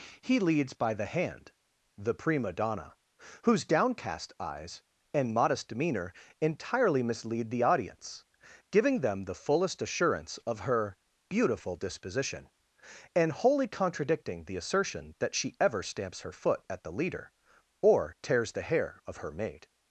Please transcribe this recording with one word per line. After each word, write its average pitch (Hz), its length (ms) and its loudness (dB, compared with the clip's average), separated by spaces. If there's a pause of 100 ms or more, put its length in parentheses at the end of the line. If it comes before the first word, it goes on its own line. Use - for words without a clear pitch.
(200)
He 254 180 2
leads 156 340 4
by 113 220 0
the 104 100 -2
hand 98 460 -4 (440)
the 104 200 -2
prima 131 380 0
donna, 104 420 -4 (480)
whose 220 220 4
downcast 160 720 0
eyes, 78 420 -8 (320)
and 135 180 2
modest 127 360 2
demeanor, 113 440 -2 (300)
entirely 160 640 2
mislead 117 480 -2
the 120 100 0
audience, - 640 0 (460)
giving 226 300 4
them 98 240 0
the 90 120 -8
fullest 170 420 2
assurance 104 600 -2
of 113 220 -6
her 110 360 -2 (320)
"beautiful 127 460 0
disposition," 92 760 -6 (680)
and 165 160 4
wholly 269 340 4
contradicting 147 800 -2
the 92 120 -8
assertion 85 600 -2
that - 160 -2
she - 240 -4
ever 120 240 2
stamps - 380 -8
her 92 100 -10
foot - 380 -2
at 92 140 -10
the 82 100 -10
leader, 139 380 -6 (500)
or 117 400 4
tears 120 300 2
the 98 100 -6
hair 123 460 -2
of 90 100 -10
her 82 140 -8
maid. 87 360 -8 (240)